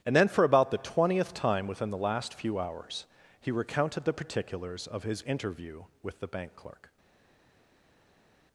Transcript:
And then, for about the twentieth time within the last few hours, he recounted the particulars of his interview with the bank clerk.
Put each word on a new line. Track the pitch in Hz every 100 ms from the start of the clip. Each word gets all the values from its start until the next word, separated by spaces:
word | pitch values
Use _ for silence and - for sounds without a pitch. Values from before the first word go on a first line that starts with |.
And | -
then, | 143 196
for | -
about | 160 135 135
the | 117
twentieth | - - 170 185 175
time | - 123 98 98
within | 95 107
the | 95
last | 101 113 -
few | - 113 101
hours, | 87 82 - - - _ - _
he | -
recounted | 117 113 147 151 160
the | 151
particulars | 151 151 117 - 92 90 90 -
of | 107
his | 107 107
interview | - 139 104 82 85 80 82 _
with | 98 -
the | 95
bank | 92 87
clerk. | - - - - _ _ _ _ _ _ _ _ _ _ _ _ _ _ _ _